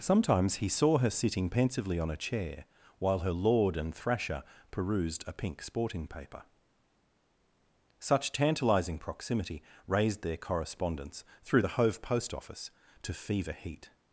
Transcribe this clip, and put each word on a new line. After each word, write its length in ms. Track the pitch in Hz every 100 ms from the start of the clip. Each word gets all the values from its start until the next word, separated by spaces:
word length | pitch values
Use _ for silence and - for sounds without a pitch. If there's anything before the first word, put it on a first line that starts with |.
Sometimes 540 | - 202 220 98 95
he 140 | - 101
saw 280 | - 151 151
her 140 | 123
sitting 360 | - 117 95 92
pensively 520 | 123 127 127 95 85
on 100 | 80
a 80 | 76
chair 480 | - 117 82 73 - _ - _
while 220 | 95 95
her 120 | 92
lord 460 | 87 101 120 98 82
and 160 | 80
thrasher 480 | - - 120 - 73 - - -
perused 520 | - 92 104 82 80 -
a 60 |
pink 280 | - 98 71
sporting 460 | - 117 113 85 78
paper. 340 | 80 69 - - _ _ _ _ _ _ _ _ _ _ _ _ _ _ _
Such 320 | - 139 -
tantalizing 680 | - 147 156 123 98 87 78
proximity 640 | - - - 117 85 80 - -
raised 380 | - 98 110 101
their 140 | 85 80
correspondence 880 | - 87 80 - 87 76 71 - - -
through 180 | - 127
the 160 | 92
Hove 260 | - 113 -
Post 320 | - 120 -
Office 380 | 67 - - - _ _ -
to 100 | -
fever 380 | - - 104 82
heat. 400 | 73 90 76 - _ _